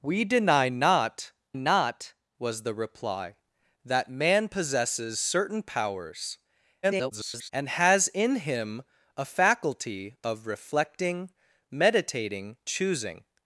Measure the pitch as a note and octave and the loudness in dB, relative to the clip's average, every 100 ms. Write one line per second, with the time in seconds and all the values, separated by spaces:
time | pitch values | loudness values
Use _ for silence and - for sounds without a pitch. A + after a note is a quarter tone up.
0 | C3+ F#3+ G#3 B3 G3+ D3 C3 B2 D#3 F3+ | -2 -2 2 4 6 6 4 4 4 4
1 | A2 - - _ _ C3 C#3 G3 B2 - | 2 -4 -16 _ _ -4 2 4 2 -4
2 | - _ _ _ A#2+ A2+ A2+ G#2+ A2 - | -16 _ _ _ -4 -4 -6 -4 -6 -6
3 | A2+ F#2+ F2+ G2+ _ _ _ _ B2 B2+ | -6 -4 -8 -12 _ _ _ _ -2 -2
4 | - C3 D#3+ G3+ A3 G3+ D#3 C3+ A#2+ - | -2 0 2 2 0 -4 -2 0 0 -2
5 | A2+ A2 - F3 G3 A3 - B2 G#2+ F#2+ | -6 -4 0 0 0 -4 -4 -2 -2 -4
6 | E2 F2 - - _ _ _ _ F#3+ G3 | -10 -12 -12 -12 _ _ _ _ -2 0
7 | C3 G#2+ - A#2 - C3+ C#3 E3 F3 G3 | -4 -6 -10 -10 -6 -6 -4 2 6 6
8 | G3 F#3+ A#3 C4+ D3+ A#2+ G#2+ A2 - _ | 4 0 0 0 -2 -2 -4 -8 -12 _
9 | _ - C3+ - F#3+ A#3+ D#3 B2+ A#2+ G2 | _ -8 -6 4 4 4 -2 -4 -8 -8
10 | G2 B2 A#2 A2 A2 G2+ - D3 D3+ - | -10 -6 -6 -4 -6 -8 -2 0 0 -2
11 | F3+ F3 F#3 _ _ _ _ C3+ F#3+ A3+ | -4 -4 -10 _ _ _ _ 2 4 4
12 | - B2+ G#2+ G2 G2+ A2+ - - F#3+ D#3+ | 0 -4 -4 -6 -10 -12 -8 -2 0 0
13 | G#2 E2 _ _ | -4 -10 _ _